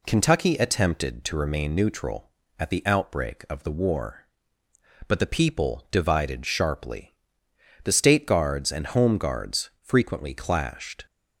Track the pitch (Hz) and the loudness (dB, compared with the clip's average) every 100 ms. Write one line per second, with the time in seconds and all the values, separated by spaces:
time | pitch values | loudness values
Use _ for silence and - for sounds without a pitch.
0 | - 110 127 165 185 151 123 - 92 80 | 2 2 4 4 4 2 0 2 2 0
1 | 67 58 - 78 73 76 73 82 107 - | -6 -6 -6 -4 -2 0 0 0 0 -2
2 | 64 50 _ _ _ - 90 90 98 101 | -8 -8 _ _ _ -8 -4 -2 2 0
3 | - 73 60 - - 71 80 76 95 76 | 0 -6 -6 -8 -12 -8 -6 -2 0 -2
4 | 55 - _ _ _ _ _ _ _ _ | -6 -12 _ _ _ _ _ _ _ _
5 | - 101 - - 160 - 69 60 _ 98 | -4 -2 -2 0 0 0 -4 -4 _ 0
6 | 82 78 71 64 - - 82 71 62 57 | 2 0 0 -6 -6 -2 -2 -2 -8 -12
7 | - _ _ _ _ _ _ _ - - | -14 _ _ _ _ _ _ _ 0 4
8 | 143 147 - 92 73 71 67 76 78 123 | 6 6 4 2 2 -2 -4 -6 -2 2
9 | 120 107 73 62 50 - - _ - 131 | 4 2 -2 -4 -6 -8 -8 _ 2 2
10 | 117 - 71 65 - 85 65 - - - | 2 -6 -8 -8 -2 -2 -2 -10 -16 -16
11 | - _ _ _ | -20 _ _ _